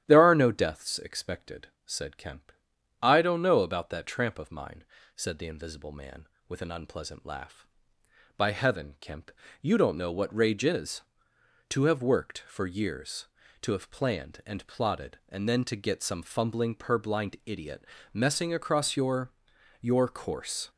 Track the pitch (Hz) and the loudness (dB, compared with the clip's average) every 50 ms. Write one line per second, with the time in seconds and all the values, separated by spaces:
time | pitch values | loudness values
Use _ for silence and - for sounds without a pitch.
0 | _ - 147 151 165 175 170 151 131 120 107 - - 80 76 - - - - - | _ 10 10 10 12 10 8 8 6 4 4 2 0 0 0 -6 -8 -8 -8 -8
1 | - - - - - - 90 - _ - - - - - _ _ _ - - - | -8 -10 -10 -10 -6 -6 -8 -8 _ -16 -16 -16 -16 -20 _ _ _ -10 -8 -8
2 | 73 71 - - - 82 69 - _ - _ _ _ _ _ _ _ _ _ _ | -8 -8 -10 -14 -14 -14 -14 -14 _ -20 _ _ _ _ _ _ _ _ _ _
3 | - 123 143 160 165 180 175 170 170 185 170 117 92 82 90 90 98 _ 87 82 | 4 6 6 6 6 4 0 2 4 4 4 4 4 2 -2 -4 -4 _ -8 -8
4 | - - - - 120 113 - - 78 - 85 76 69 71 - - - _ - - | -8 -8 -4 -2 -2 -2 -2 -8 -14 -12 -12 -12 -12 -12 -14 -20 -20 _ -20 -20
5 | - _ _ - - 95 85 80 82 80 80 78 82 80 76 73 71 76 73 71 | -20 _ _ -8 -6 -6 -6 -6 -8 -10 -10 -10 -10 -12 -12 -10 -12 -12 -12 -12
6 | 69 67 65 - 78 _ _ _ _ _ 90 - 92 85 85 85 80 - - 85 | -14 -14 -16 -18 -20 _ _ _ _ _ -10 -10 -8 -8 -8 -10 -10 -10 -12 -12
7 | 76 - - - _ 76 73 69 67 - - - - _ _ _ _ _ _ _ | -10 -10 -14 -14 _ -10 -10 -10 -10 -14 -18 -20 -20 _ _ _ _ _ _ _
8 | _ _ _ _ _ _ _ - 101 104 104 - 131 131 113 87 73 73 71 _ | _ _ _ _ _ _ _ 0 0 0 0 2 0 0 0 0 -8 -12 -16 _
9 | - - 76 76 - - _ _ - - - _ - 147 220 233 170 110 78 80 | -14 -12 -12 -12 -14 -18 _ _ -20 -20 -20 _ 0 2 4 4 4 2 2 0
10 | 90 87 85 92 101 - 101 110 113 110 110 101 123 151 180 110 76 - - - | -4 -4 -2 -2 -4 -2 2 2 4 4 4 2 0 0 0 0 -4 -8 -12 -12
11 | _ _ _ _ _ _ _ _ _ _ _ _ _ _ - 135 135 156 165 135 | _ _ _ _ _ _ _ _ _ _ _ _ _ _ -2 2 2 2 2 2
12 | 123 123 127 87 76 - - - - - - - 98 92 87 104 107 95 73 67 | 2 2 2 2 2 -4 -14 -16 -16 -14 -6 -6 -6 -4 -2 -4 -4 -4 -4 -6
13 | 76 - - - - _ _ _ _ - _ _ - - 104 95 - _ - - | -10 -12 -12 -12 -14 _ _ _ _ -20 _ _ -2 -2 -2 -2 -4 _ -6 -2
14 | 139 131 107 80 69 78 - - _ - 104 95 - - - - 120 107 92 - | -2 -2 -2 -2 -6 -12 -18 -18 _ -10 -10 -10 -10 -14 -6 -2 -2 -2 -2 -4
15 | 71 - - _ _ _ - 98 101 113 120 123 123 - 120 101 - 107 98 - | -8 -14 -16 _ _ _ -8 -4 0 0 2 0 0 -2 -6 -4 -2 -4 -4 -2
16 | - - 98 87 82 - - 123 117 117 110 117 117 117 110 _ - - 120 110 | -4 -6 -6 -6 -8 -4 -2 -2 -2 0 0 -2 -2 -2 -4 _ -2 -2 -2 0
17 | 98 107 104 107 104 98 - - _ - 104 90 78 73 67 - - - - - | 0 -2 -2 -2 -2 -4 -8 -12 _ -10 -10 -10 -8 -12 -12 -14 -16 -20 -20 -20
18 | - _ - 101 123 147 147 - 175 170 170 160 - - 165 151 143 - - 143 | -20 _ -4 0 0 0 0 -2 -2 -4 -4 -6 -2 0 0 0 0 0 -2 0
19 | 135 131 131 127 127 - _ _ _ _ _ _ - _ _ _ - 120 123 127 | 0 0 0 -2 -4 -6 _ _ _ _ _ _ -20 _ _ _ 0 2 4 4
20 | 127 120 _ - - - 78 64 - - - - - - _ | 4 2 _ -8 -6 -6 -6 -6 -6 -8 -8 -8 -8 -10 _